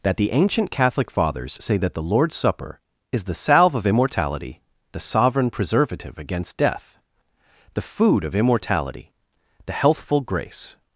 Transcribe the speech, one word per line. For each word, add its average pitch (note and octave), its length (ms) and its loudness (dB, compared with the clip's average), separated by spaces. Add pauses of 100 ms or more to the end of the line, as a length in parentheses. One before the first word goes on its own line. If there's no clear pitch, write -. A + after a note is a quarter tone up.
That F#2+ 140 0
the G#2 140 0
ancient G3 400 0
Catholic B2+ 400 -2
Fathers C2+ 480 -4
say G#2 200 0
that F2 160 -2
the D#2+ 80 -4
"Lord's A#2+ 320 0
Supper" - 440 -4 (320)
is A2+ 120 -2
the F2+ 100 -4
salve D#3+ 400 4
of G#2+ 140 0
immortality, D2+ 720 0 (300)
the F#2+ 80 -8
sovereign B2 500 2
preservative A2 680 -2
against F2 380 -6
death, - 420 -2 (720)
the G#2+ 80 -4
food E3 420 2
of D2+ 120 -4
immortality, F#2+ 800 0 (500)
the F2+ 80 -8
healthful D3 480 0
grace. - 560 -6 (180)